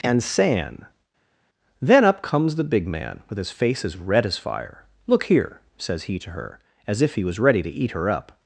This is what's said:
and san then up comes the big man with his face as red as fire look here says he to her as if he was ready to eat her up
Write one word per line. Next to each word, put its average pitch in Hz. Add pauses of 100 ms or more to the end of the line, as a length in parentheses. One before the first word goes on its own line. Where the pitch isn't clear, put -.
and 120
san 95 (960)
then 233
up 196
comes 151
the 160
big 104
man 80
with 101
his 92
face 123
as 92
red 95
as 95
fire - (200)
look 240
here 127 (160)
says 85
he 92
to 95
her 64 (260)
as 107
if 147
he 95
was 90
ready 117
to 82
eat 110
her 87
up 90 (120)